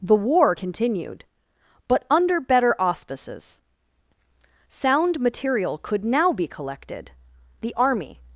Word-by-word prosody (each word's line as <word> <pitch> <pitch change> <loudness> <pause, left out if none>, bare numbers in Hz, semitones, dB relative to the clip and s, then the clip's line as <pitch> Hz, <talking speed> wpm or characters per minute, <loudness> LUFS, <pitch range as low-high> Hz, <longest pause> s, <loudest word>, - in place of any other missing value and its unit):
The 215 +4 +6
war 265 - +4
continued, 185 +2 -4 0.6
but 250 - +2
under 350 +3 +4
better 250 -4 +3
auspices. 175 - -5 1.1
Sound 305 +5 +1
material 245 - -1
could 210 +4 -4
now 300 +10 +3
be 175 - -3
collected 135 - -11 0.5
the 230 - -6
army. 235 - -1
240 Hz, 110 wpm, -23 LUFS, 180-275 Hz, 1.1 s, The